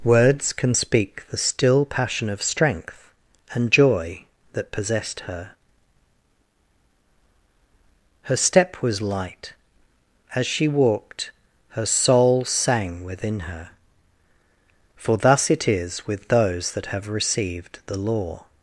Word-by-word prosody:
Words 120 +4 +5
can 125 -2 -1
speak 115 -3 0
the - - -9
still 135 +2 +3
passion 125 -5 -3
of 100 0 -7
strength - - -1 0.4
and 120 -2 -2
joy 95 - +3 0.3
that - - -7
possessed 105 +1 -4
her. - - -11 2.7
Her - - -1
step 185 -1 +4
was 115 -5 -2
light. 100 -3 -7 0.8
As 125 -1 -1
she 155 -1 0
walked, 135 -8 0 0.4
her 110 - -6
soul 125 +3 +4
sang 100 -10 0
within 100 +4 -7
her, 85 -1 -12 1.2
for 115 - -1
thus 130 +5 +5
it 160 - +1
is 90 -6 -2
with 105 -1 -7
those 95 -8 +1
that - - -7
have 100 +1 -7
received 100 -4 -3
the 100 - -7
Law. 100 -4 -5
110 Hz, 115 wpm, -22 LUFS, 95-125 Hz, 2.7 s, Words